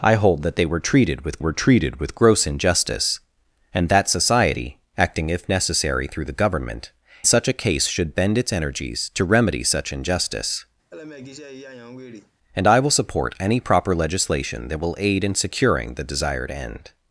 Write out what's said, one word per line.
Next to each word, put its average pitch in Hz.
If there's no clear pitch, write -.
I 110
hold 98
that 80
they 87
were 82
treated 82
with 73
were 78
treated 80
with 71
gross 113
injustice; -
and 87
that 98
society, 85
acting 82
if 87
necessary 76
through 78
the 69
Government, 67
such -
a 131
case 78
should 82
bend 101
its 127
energies 69
to 98
remedy 90
such -
injustice; 69
and 95
I 110
will 139
support 76
any 110
proper 92
legislation 73
that 78
will 85
aid 98
in 101
securing 73
the 71
desired 69
end. 62